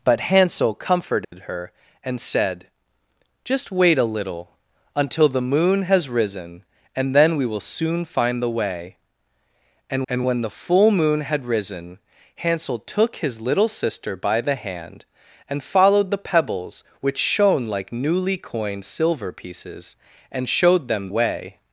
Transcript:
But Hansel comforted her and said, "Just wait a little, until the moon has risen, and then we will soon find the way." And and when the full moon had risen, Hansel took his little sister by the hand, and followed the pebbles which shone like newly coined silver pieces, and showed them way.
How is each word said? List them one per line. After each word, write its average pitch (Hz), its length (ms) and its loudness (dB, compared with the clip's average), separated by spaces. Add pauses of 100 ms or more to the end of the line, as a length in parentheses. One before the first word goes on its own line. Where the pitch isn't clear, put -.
But 120 180 4
Hansel 175 520 4
comforted - 680 -2
her 87 300 -10 (320)
and 127 160 -4
said, 95 480 0 (760)
"Just - 280 -2
wait 180 280 4
a 127 40 2
little, 95 540 -6 (380)
until 147 340 4
the 127 120 0
moon 170 420 2
has 175 260 2
risen, 98 540 -2 (320)
and 135 180 -2
then 156 240 6
we 135 80 0
will 107 140 -4
soon 165 460 -2
find 123 360 -2
the 120 80 0
way." 95 480 -4 (920)
And 131 180 -2
and 127 200 -2
when 123 160 0
the 113 80 -4
full 202 420 2
moon 151 300 2
had 135 240 -4
risen, 95 540 -4 (360)
Hansel 160 440 -2
took - 380 0
his 117 220 -4
little 151 280 2
sister - 480 -2
by 107 260 0
the 139 140 -2
hand, 92 500 -10 (420)
and 143 160 -4
followed 196 480 4
the 196 60 -2
pebbles 113 680 -2 (160)
which 139 180 -2
shone 180 480 2
like 101 260 -4
newly 180 460 -2
coined 104 480 -6
silver 143 460 0
pieces, 87 640 -12 (340)
and 127 200 -4
showed 175 380 4
them 101 200 -2
way. 95 500 -2 (140)